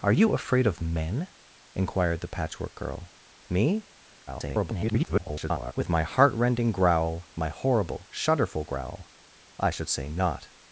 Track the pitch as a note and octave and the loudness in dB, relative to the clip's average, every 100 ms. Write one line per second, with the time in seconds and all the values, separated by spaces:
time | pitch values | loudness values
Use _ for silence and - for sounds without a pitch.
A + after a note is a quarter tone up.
0 | G2+ B2+ A3 C3+ - B2+ A#2 - E2 E2 | 4 4 4 2 2 4 4 2 -2 0
1 | D#2+ A2+ F3+ - - - - - F#2 F#2+ | 0 -2 -4 -12 -20 -20 -10 -2 0 2
2 | F2 E2 - - D#2+ - D#2+ - C#2+ C#2 | 0 0 -4 -4 -6 -6 -10 -6 -8 -8
3 | F2 - - - - F2+ B2+ G#3+ - - | -12 -20 -20 -20 -2 2 2 0 -4 -20
4 | - - - C2 C#2+ G#2 F2 F#2 A2 A#2 | -20 -18 -12 -8 -2 -2 -2 -2 0 0
5 | - - - D2+ D#2 D#2 B1 - E2+ E2 | 2 -2 -2 -6 -2 -2 -2 -4 0 0
6 | D#2+ - C3+ A2 A#2+ A#2+ A#2 G2 F2+ E2 | 0 4 4 4 0 2 0 4 4 4
7 | E2 E2 - - D#2+ - C3 A#2+ F2 C2+ | 2 -2 -8 -4 -4 -2 0 2 0 -6
8 | - - - D#3 A2+ - D2+ C2+ C2 D2+ | -10 -4 0 2 0 -2 -4 -6 -6 -10
9 | - - - - - - F#2 - E2 - | -16 -20 -20 -20 -20 -2 -2 -2 -4 -4
10 | C#2 E2 F#2 C#2 - - - | -4 0 0 -2 -12 -20 -20